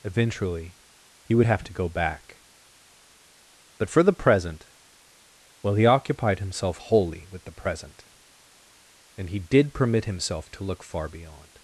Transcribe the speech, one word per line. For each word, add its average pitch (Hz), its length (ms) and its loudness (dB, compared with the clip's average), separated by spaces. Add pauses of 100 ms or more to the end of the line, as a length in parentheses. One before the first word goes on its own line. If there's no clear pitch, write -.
Eventually 92 760 -2 (440)
he 113 120 0
would 117 120 6
have 110 180 2
to 92 100 -16
go 90 160 -4
back. 82 540 -6 (1300)
But 107 120 -4
for 165 140 4
the 190 100 4
present, 87 540 0 (960)
well, 101 120 0
he 110 120 4
occupied 117 540 2
himself 95 380 -6
wholly 85 520 0
with 92 140 -16
the - 80 -16
present, - 540 -10 (1120)
and 92 120 -10
he 101 100 -6
did 139 340 2
permit 113 320 0
himself 90 460 -8
to - 120 -14
look 95 200 -8
far 78 260 -8
beyond. 82 400 -20 (140)